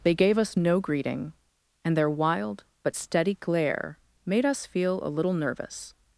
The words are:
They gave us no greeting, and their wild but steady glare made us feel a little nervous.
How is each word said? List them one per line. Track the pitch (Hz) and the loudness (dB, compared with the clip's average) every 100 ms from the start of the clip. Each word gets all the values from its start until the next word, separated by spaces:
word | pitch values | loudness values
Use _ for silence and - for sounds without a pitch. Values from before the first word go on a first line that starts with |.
They | 170 | 2
gave | 170 190 214 | 4 4 4
us | 214 - | 2 2
no | 170 180 | 2 2
greeting, | 185 147 127 127 151 - _ _ _ _ | 0 -2 -2 -6 -8 -12 _ _ _ _
and | 170 | 0
their | 160 151 | 2 2
wild | 151 156 180 208 202 _ _ | 2 0 0 -4 -8 _ _
but | 147 | -4
steady | - - 170 175 | -4 -2 0 0
glare | 202 - 170 147 - - 156 _ _ | -2 -2 0 0 -2 -6 -12 _ _
made | - 208 | -2 0
us | 277 277 | 0 -2
feel | - 180 180 185 | -4 -2 0 -2
a | - | -4
little | 147 175 | -2 0
nervous. | 180 143 - - - - _ _ | 0 -2 -4 -10 -12 -16 _ _